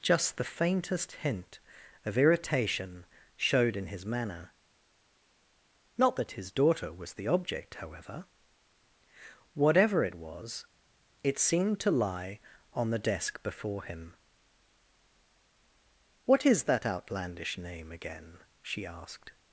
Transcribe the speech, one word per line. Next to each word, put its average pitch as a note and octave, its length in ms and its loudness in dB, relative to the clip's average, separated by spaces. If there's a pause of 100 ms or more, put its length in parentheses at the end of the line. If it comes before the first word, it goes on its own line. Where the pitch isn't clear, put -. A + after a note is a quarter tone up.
Just - 360 2
the - 60 -4
faintest F3 680 -2
hint - 480 -4 (460)
of G#2+ 120 0
irritation B2 880 2 (300)
showed A#2+ 420 4
in F#2+ 100 -4
his F#2 180 -8
manner. G#2 480 -4 (1400)
Not B3+ 180 4
that - 160 -4
his F#2 200 -10
daughter C#3 400 2
was E2+ 220 -10
the G2+ 140 -6
object, C#3 480 -2
however. G2+ 500 -12 (1300)
Whatever D#3+ 500 6
it F2+ 120 -2
was, E2 500 -12 (580)
it C#3 160 0
seemed F#3+ 420 2
to G#3 100 2
lie G2 480 0 (340)
on A#2 180 0
the A#2 80 0
desk - 440 -2
before G2+ 400 -6
him. E2 320 -12 (2000)
"What C4 200 6
is A3+ 200 8
that B2+ 200 2
outlandish F2+ 720 -4
name E2+ 340 -10
again?" E2 480 -12 (220)
she - 240 -8
asked. - 480 -14 (200)